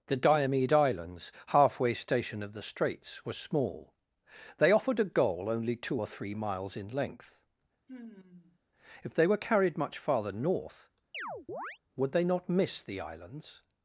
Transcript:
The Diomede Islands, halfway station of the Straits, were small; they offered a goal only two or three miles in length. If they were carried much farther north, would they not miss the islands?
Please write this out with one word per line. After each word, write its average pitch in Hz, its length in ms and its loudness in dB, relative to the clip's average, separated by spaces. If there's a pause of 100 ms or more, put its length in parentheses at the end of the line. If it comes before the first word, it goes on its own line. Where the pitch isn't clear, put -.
The 143 80 0
Diomede 139 580 4
Islands, 90 580 2 (160)
halfway 139 460 4
station 113 480 -2
of 104 120 -8
the 104 100 -10
Straits, - 600 -4
were 120 100 -8
small; 87 600 -4 (640)
they 156 140 6
offered 214 280 2
a 214 60 2
goal 104 420 0
only 113 280 -2
two 117 260 -4
or 104 80 -2
three 104 280 -8
miles 98 420 -6
in 98 100 -10
length. 127 580 -8 (1600)
If 113 100 -10
they 170 140 4
were 202 100 2
carried 190 380 2
much 143 220 -4
farther 107 340 0
north, 131 580 -4 (1080)
would 131 160 0
they 175 100 4
not 180 260 0
miss 180 320 0
the 95 200 -8
islands? 87 600 -14 (240)